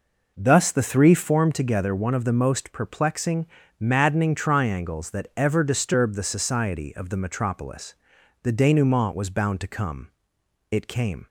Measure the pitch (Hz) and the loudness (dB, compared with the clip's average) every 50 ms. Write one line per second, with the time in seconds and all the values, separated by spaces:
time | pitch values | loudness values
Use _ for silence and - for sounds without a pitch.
0 | _ _ _ _ _ _ _ 95 98 123 143 175 - - - 139 117 - - 127 | _ _ _ _ _ _ _ -2 4 6 6 6 6 4 -2 -2 -2 0 4 6
1 | 143 165 180 - - - 151 156 160 165 143 - 135 120 113 101 92 98 98 95 | 8 8 6 6 4 0 2 2 4 2 0 0 -2 0 0 0 0 0 -2 -2
2 | 107 117 131 127 113 123 120 120 123 131 135 - - - - - 113 - - - | -2 -2 -2 0 0 0 0 2 2 0 0 -2 -6 -12 -10 -10 -10 -10 -4 -2
3 | 151 151 - - - 170 165 165 160 _ - - _ _ _ _ 107 117 127 135 | -2 -2 -2 -4 -4 -4 -2 -4 -4 _ -12 -20 _ _ _ _ -2 0 2 2
4 | 143 156 147 160 165 160 151 - - 160 147 143 131 113 98 90 87 80 80 80 | 2 2 2 2 0 0 0 -2 0 0 0 2 2 0 -2 -4 -4 -6 -8 -8
5 | 80 - - 101 - - _ - 139 147 143 165 156 139 135 - - - 135 127 | -10 -8 -8 -10 -10 -8 _ -2 -2 0 2 0 0 0 -2 -2 -2 0 2 2
6 | 123 110 101 101 92 - - 101 - - 131 120 117 101 87 76 76 71 - - | 2 0 -2 -4 -6 -6 -6 -6 -4 -4 -2 -2 -2 -2 -4 -6 -8 -10 -10 -12
7 | 95 87 101 95 92 90 - - 113 98 90 - 76 65 - - - - - _ | -8 -6 -4 -4 -4 -6 -4 -4 -4 -4 -4 -6 -10 -12 -12 -14 -16 -18 -20 _
8 | _ _ _ _ _ _ _ _ - 123 113 107 135 147 156 151 139 131 127 127 | _ _ _ _ _ _ _ _ -4 -4 0 2 4 4 6 4 4 4 4 2
9 | 117 101 - 92 104 92 95 110 104 101 98 92 - - - - 107 82 73 65 | 2 0 -2 -6 -6 -4 -2 -2 -2 -2 -2 -4 -6 -8 -6 -6 -6 -6 -6 -10
10 | 62 - _ _ _ _ _ _ _ _ _ _ _ _ - - - - - 120 | -14 -18 _ _ _ _ _ _ _ _ _ _ _ _ -4 -4 -4 -4 -6 -4
11 | 120 104 82 64 - _ | -4 -4 -6 -8 -12 _